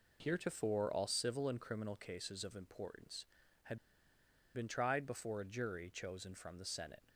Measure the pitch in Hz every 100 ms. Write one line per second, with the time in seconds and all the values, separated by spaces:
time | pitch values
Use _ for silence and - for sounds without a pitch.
0 | _ _ 147 180 175 - 110 107 104 -
1 | 101 - 123 127 139 123 - 110 107 101
2 | - 92 - 98 101 101 90 - 98 -
3 | - - - - - _ - 113 _ _
4 | - _ _ _ _ 127 113 - 123 139
5 | 135 120 117 107 98 117 117 90 90 -
6 | 92 92 95 95 82 87 92 - 80 -
7 | -